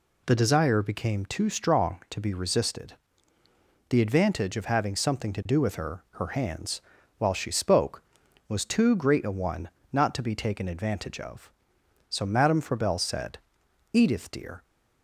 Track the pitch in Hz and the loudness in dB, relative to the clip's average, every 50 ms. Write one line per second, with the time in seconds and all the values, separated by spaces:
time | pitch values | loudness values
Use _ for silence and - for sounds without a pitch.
0 | _ _ _ _ _ - 123 113 117 107 139 151 160 139 113 107 101 107 104 - | _ _ _ _ _ 2 4 4 4 4 4 4 4 4 4 2 0 -2 -6 -4
1 | - 113 107 98 98 - - - 214 214 - - - 165 160 123 92 85 90 - | -2 -2 -2 -2 -4 -4 -2 -2 -2 -2 -2 -2 0 2 4 4 2 0 -2 -8
2 | - _ - 107 104 104 95 90 90 90 - 113 120 - - - - 92 - _ | -14 _ -10 -4 -4 -4 -2 -2 -4 0 0 0 0 0 -6 -8 -14 -14 -20 _
3 | _ _ _ _ _ _ _ _ _ _ _ _ _ _ _ _ _ _ 127 120 | _ _ _ _ _ _ _ _ _ _ _ _ _ _ _ _ _ _ 4 4
4 | 113 107 117 156 196 214 185 - 107 92 - 113 101 - 117 113 104 104 98 - | 4 4 4 4 4 4 2 0 -2 -2 -2 -6 -2 0 0 0 0 0 -4 -2
5 | - 147 139 - - 107 95 - - - 131 156 139 101 - - 80 76 80 - | 0 -2 -2 -2 -4 -6 -4 -6 -2 0 2 2 2 0 -2 -4 -6 -6 -8 -10
6 | _ _ _ - 92 92 - 135 131 90 80 - - - - - _ _ - _ | _ _ _ -6 -6 -4 -2 -4 -4 -4 -6 -8 -8 -8 -10 -10 _ _ -20 _
7 | _ _ _ _ 110 98 92 - - 113 - - - - 190 131 76 69 - - | _ _ _ _ 0 0 0 -2 -4 -4 -4 -4 4 4 4 4 4 0 -6 -14
8 | _ _ _ _ _ _ _ _ _ _ 110 101 - _ - - 226 240 240 185 | _ _ _ _ _ _ _ _ _ _ -4 -4 -2 _ 2 2 4 4 4 4
9 | 139 135 147 143 - 107 98 95 92 87 82 85 85 - _ _ _ _ - 139 | 4 4 2 4 2 -2 -4 -2 -2 -2 -2 -4 -8 -12 _ _ _ _ 0 0
10 | 147 - - - 117 117 107 - - 110 101 - 95 90 87 87 107 107 107 - | 0 2 0 -4 -4 -4 -4 -2 -2 -4 -2 -2 -4 -6 -4 -4 -2 -2 -2 -4
11 | - - - - - 64 - - - - _ _ _ _ _ _ _ _ _ _ | -6 -10 -10 -10 -12 -12 -12 -14 -20 -20 _ _ _ _ _ _ _ _ _ _
12 | _ _ - - 107 98 104 120 139 151 160 160 147 - 139 107 110 104 82 - | _ _ -6 -4 -2 0 4 4 4 4 4 2 0 -2 -2 0 0 0 0 -2
13 | - - - - 60 60 - - _ _ _ _ _ _ _ _ _ _ - 233 | -2 -4 -4 -6 -6 -8 -12 -18 _ _ _ _ _ _ _ _ _ _ 2 2
14 | 233 170 113 87 - - - - - - 90 - _ _ _ _ _ _ _ _ | 4 4 2 -4 -6 -12 -14 -12 -12 -12 -14 -16 _ _ _ _ _ _ _ _